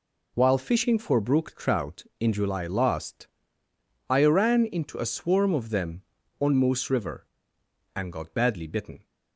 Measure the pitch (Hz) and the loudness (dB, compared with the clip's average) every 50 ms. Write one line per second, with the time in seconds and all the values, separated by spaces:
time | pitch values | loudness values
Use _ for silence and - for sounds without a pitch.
0 | _ _ _ _ _ _ _ 123 127 131 135 131 - - 240 233 - 247 233 214 | _ _ _ _ _ _ _ 2 2 4 2 0 0 0 0 0 2 0 0 0
1 | - - 135 117 101 120 139 160 160 - _ - - 139 110 85 73 71 - - | 0 0 0 0 2 2 0 0 0 -4 _ -6 -2 -2 0 0 -2 -6 -10 -14
2 | - - _ _ 117 117 101 104 101 98 95 92 87 85 92 110 131 123 90 78 | -20 -20 _ _ 0 0 0 0 -2 -2 -2 -4 -4 -4 -2 0 0 0 0 -2
3 | - - _ _ - _ _ _ _ _ _ _ _ _ _ _ _ _ _ _ | -6 -12 _ _ -20 _ _ _ _ _ _ _ _ _ _ _ _ _ _ _
4 | _ _ 131 135 147 151 156 185 208 233 240 240 233 220 - 170 151 - - 98 | _ _ 2 4 4 4 4 4 4 4 4 2 2 0 0 -4 -4 -4 -4 -4
5 | - - - - - 165 185 196 202 196 180 135 113 113 107 98 87 82 82 90 | -4 -4 -6 -6 -2 0 2 2 2 2 0 -2 -2 0 -2 -2 -2 -2 -6 -10
6 | _ _ _ _ _ _ _ _ 143 147 143 131 127 127 131 123 - - 135 123 | _ _ _ _ _ _ _ _ 0 2 4 4 4 2 2 0 0 0 0 0
7 | 104 87 69 - _ _ _ _ _ _ _ _ _ _ _ _ _ _ _ 98 | 0 -4 -10 -10 _ _ _ _ _ _ _ _ _ _ _ _ _ _ _ -8
8 | 95 90 82 80 82 - _ 117 120 123 110 87 80 78 - 107 - - 69 67 | -6 -6 -6 -8 -10 -6 _ 0 0 0 0 -2 -10 -6 -6 -6 -6 -6 -18 -18
9 | _ _ _ _ _ _ _ | _ _ _ _ _ _ _